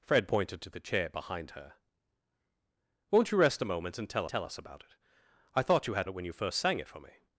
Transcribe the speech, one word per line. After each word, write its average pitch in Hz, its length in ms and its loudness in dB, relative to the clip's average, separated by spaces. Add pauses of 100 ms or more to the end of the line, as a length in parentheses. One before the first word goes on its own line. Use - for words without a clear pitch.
Fred 120 260 4
pointed 98 340 0
to - 80 -12
the - 100 -12
chair 87 300 0
behind 80 420 -6
her. 69 240 -16 (1300)
"Won't 220 220 6
you 208 60 2
rest 156 240 4
a 127 40 0
moment 90 320 -4
and 110 120 -6
tell 101 180 -2
tell 101 160 -4
us - 160 -8
about 71 240 -16
it? - 140 -20 (580)
I 131 80 2
thought 165 240 2
you 110 80 -4
had 95 140 0
it 95 60 -8
when 90 120 -6
you 85 60 -6
first 92 280 -2
sang 180 200 0
it - 80 -10
for 80 120 -18
me." 67 200 -20 (180)